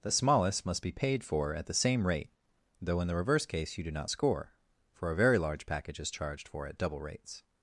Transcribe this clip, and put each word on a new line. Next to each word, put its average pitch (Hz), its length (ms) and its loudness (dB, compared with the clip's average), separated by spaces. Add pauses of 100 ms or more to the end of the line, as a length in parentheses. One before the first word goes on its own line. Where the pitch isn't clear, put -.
The 87 100 -2
smallest 110 540 4
must 90 160 -2
be 90 100 -2
paid 135 320 0
for 76 320 0
at 80 120 -6
the 92 60 -6
same 123 340 4
rate, 82 240 0 (500)
though 87 200 2
in 87 60 0
the 85 80 0
reverse 127 300 2
case - 320 -4
you 87 60 -6
do 80 80 -4
not 76 200 -4
score; - 440 0 (400)
for 85 180 -4
a 80 40 -2
very 117 220 6
large 76 280 -2
package 76 340 -6
is 76 120 -6
charged 73 360 -8
for 73 200 -8
at 73 100 -12
double 76 240 -2
rates. - 420 -12 (200)